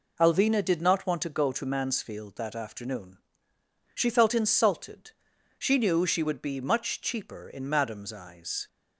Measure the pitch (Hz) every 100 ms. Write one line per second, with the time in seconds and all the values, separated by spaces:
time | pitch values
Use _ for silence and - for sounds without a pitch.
0 | _ _ 170 165 220 220 185 165 175 190
1 | - 170 165 143 139 131 135 139 131 -
2 | - 104 104 - 110 113 110 - 120 127
3 | 92 98 _ _ _ _ _ _ _ -
4 | 240 233 226 233 214 - 214 170 - 92
5 | - _ _ _ _ _ - 269 220 165
6 | 175 - 151 151 147 135 131 233 - -
7 | - 226 - 92 90 139 135 151 123 104
8 | 101 107 90 85 80 - - _ _